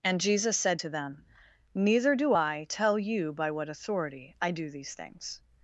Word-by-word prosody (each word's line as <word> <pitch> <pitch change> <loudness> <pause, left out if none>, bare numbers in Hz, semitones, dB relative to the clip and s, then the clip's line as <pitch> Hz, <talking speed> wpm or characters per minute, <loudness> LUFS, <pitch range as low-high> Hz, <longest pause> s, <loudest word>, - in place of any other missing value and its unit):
And 185 -1 +2
Jesus 205 +3 +3
said 180 -4 +2
to 160 - -4
them: 145 -2 -7 0.5
Neither 235 +8 +4
do 280 0 +3
I 150 -1 +1
tell 210 0 +2
you 200 -7 -2
by 155 0 -2
what 155 0 -5
authority 150 -5 -6
I 175 0 +1
do 165 -3 -6
these 140 -1 -10
things. - - -11
175 Hz, 180 wpm, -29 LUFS, 150-205 Hz, 0.5 s, Neither